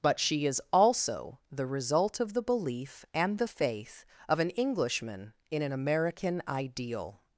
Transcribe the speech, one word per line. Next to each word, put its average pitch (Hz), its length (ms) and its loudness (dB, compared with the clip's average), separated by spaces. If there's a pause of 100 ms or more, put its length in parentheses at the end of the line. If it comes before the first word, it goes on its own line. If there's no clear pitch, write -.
But 143 180 4
she 147 260 2
is 135 160 0 (120)
also 170 640 4 (120)
the 135 140 -4
result 139 540 0
of 214 140 -2
the 240 80 0
belief 147 720 -4
and 185 240 0
the 233 100 0
faith 113 600 -4 (240)
of 156 100 4
an 165 120 2
Englishman 120 840 -2 (180)
in 151 120 0
an 139 100 -2
American 160 760 0
ideal.... 120 760 -6 (160)